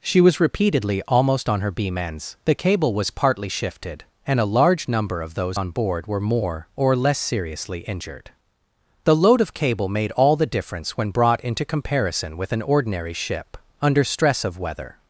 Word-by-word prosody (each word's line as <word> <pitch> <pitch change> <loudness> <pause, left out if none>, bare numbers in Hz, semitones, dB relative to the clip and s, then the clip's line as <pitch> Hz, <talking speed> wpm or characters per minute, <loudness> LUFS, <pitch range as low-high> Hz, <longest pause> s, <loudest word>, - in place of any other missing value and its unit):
She 185 - +3
was 180 -3 +7
repeatedly 155 - +1
almost 135 +1 +3
on 105 -2 +1
her 105 0 -2
beam 95 -1 -4
ends, 80 -4 -7
the 155 - +4
cable 180 - +1
was 100 -3 -1
partly - - 0
shifted, - - -6 0.2
and 135 -3 +1
a 110 - +3
large 140 - +3
number 105 -8 -2
of 80 0 -10
those 95 +1 -3
on 95 -2 -3
board 90 -1 -3
were 105 -2 -3
more 95 -7 -2
or 135 -1 +3
less 140 +2 +2
seriously 90 - -4
injured. 90 -1 -10 0.8
The 155 - +7
load 220 +9 +6
of 220 - 0
cable 115 -9 -1
made 105 +2 -2
all 135 +6 +5
the 160 -1 +1
difference 85 +5 -5
when 105 -3 -2
brought 120 +1 +3
into 120 +4 -2
comparison 135 - -2
with 95 +2 -7
an 110 -1 -1
ordinary 105 -13 -1
ship, - - -6 0.2
under 145 -1 +4
stress 145 +1 +1
of 90 -1 -5
weather. 85 -4 -9
110 Hz, 185 wpm, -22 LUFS, 95-140 Hz, 0.8 s, was